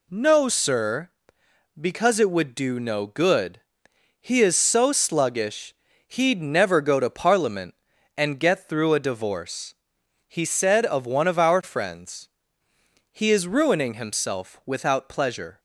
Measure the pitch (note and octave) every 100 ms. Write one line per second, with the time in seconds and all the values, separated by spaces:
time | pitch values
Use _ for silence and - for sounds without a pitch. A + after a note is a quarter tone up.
0 | _ F#3 D4 D#4 C4 - - B2 G#2+ B2
1 | F3 _ _ _ _ _ _ - E3+ -
2 | A#3 G#3+ G#3 E3+ D3 A#2+ C3+ B2 A#2 G#2
3 | G#2 - F3+ C#3+ F2+ - _ _ _ _
4 | _ _ - B3 G3 - - A#3 C4 C#4
5 | - D#3 C3 A#2+ G#2 - - _ _ _
6 | _ - C4 G#3 D3 D#3+ G3+ E3+ C#3+ C3+
7 | B2 - E3+ G3 C3+ G2+ F2+ _ _ _
8 | _ - D3 C3+ E3 F#3 - D#3 D#3+ D3+
9 | C3+ A2+ A2 F#2 E2 - - _ _ _
10 | _ _ _ - D#3+ - F#3 G#3+ A3+ C#3
11 | B2 C3 F3 E3+ E3 F3+ - B2+ G2 E2+
12 | F2+ - - _ _ _ _ _ _ _
13 | _ - G#3+ G#3+ F3 A#3 D#4 F3 B2+ A2+
14 | A2 - B2 F#2+ F#2 - - C3 D3+ C3+
15 | _ - C3+ A#2 E2 -